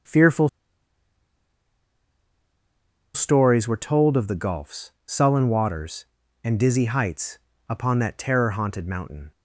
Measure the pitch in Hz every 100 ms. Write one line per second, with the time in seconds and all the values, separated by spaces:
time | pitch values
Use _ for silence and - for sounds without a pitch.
0 | _ 156 165 143 151 _ _ _ _ _
1 | _ _ _ _ _ _ _ _ _ _
2 | _ _ _ _ _ _ _ _ _ _
3 | _ - - 143 131 120 113 113 - 151
4 | 151 135 104 92 101 82 69 - - _
5 | - - 139 139 127 110 107 80 78 -
6 | _ _ _ _ 117 110 127 123 113 135
7 | 104 80 - - _ _ - 120 127 123
8 | 113 - - 127 117 101 104 95 87 90
9 | 87 73 76 _